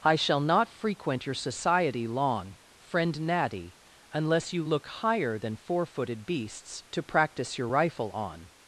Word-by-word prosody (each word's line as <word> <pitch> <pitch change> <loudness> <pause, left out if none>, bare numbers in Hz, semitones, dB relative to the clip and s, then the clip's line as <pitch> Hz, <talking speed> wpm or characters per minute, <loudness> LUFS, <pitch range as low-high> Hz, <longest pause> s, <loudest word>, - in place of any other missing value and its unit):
I 155 0 +7
shall 145 -1 +4
not 170 +11 +5
frequent 195 - -3
your 135 - -2
society 140 -4 +1
long, 115 -6 -1 0.2
friend 165 -3 -1
Natty, 115 - -1 0.3
unless 155 +3 +1
you 175 -2 -1
look 155 -2 0
higher 225 - 0
than 110 0 -5
four 175 +9 -1
footed 120 -8 -6
beasts 120 -12 -6
to - - -3
practice 150 -5 +1
your 125 - -1
rifle 130 -2 +2
on." 90 -4 -8
145 Hz, 150 wpm, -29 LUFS, 115-170 Hz, 0.3 s, I